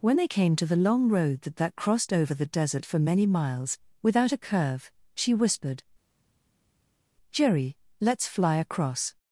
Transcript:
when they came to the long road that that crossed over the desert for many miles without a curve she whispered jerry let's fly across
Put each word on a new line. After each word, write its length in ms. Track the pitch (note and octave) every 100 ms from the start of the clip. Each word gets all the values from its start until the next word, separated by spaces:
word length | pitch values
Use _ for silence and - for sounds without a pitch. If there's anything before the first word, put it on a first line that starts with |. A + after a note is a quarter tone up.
when 160 | G#3+
they 140 | D4 F4
came 300 | G3+ F3+ D#3
to 100 | E3
the 100 | F3
long 320 | F#3 B3 B3
road 320 | G3 D3+ C3+
that 160 | D#3 -
that 180 | E3
crossed 380 | - - A3+ -
over 220 | F3+ D3
the 180 | C#3+ D3
desert 320 | E3+ D3+ C#3
for 140 | - E3
many 260 | D3+ F#3
miles 540 | G3+ F3+ C#3+ B2+ B2+ - - _
without 280 | A3 A3+ B3
a 60 | C#4
curve 540 | - G3 C#3 C3 - _ _
she 180 | - -
whispered 520 | A3+ A3+ - C#3+ C3 _ _ _ _ _ _ _ _ _ _ _ _ _ _ _
jerry 440 | - C#4+ D#3+ C3 - _ _
let's 280 | A3 B3+ -
fly 300 | - F3 D#3+
across 580 | D#3+ - C#3 B2+ - _ _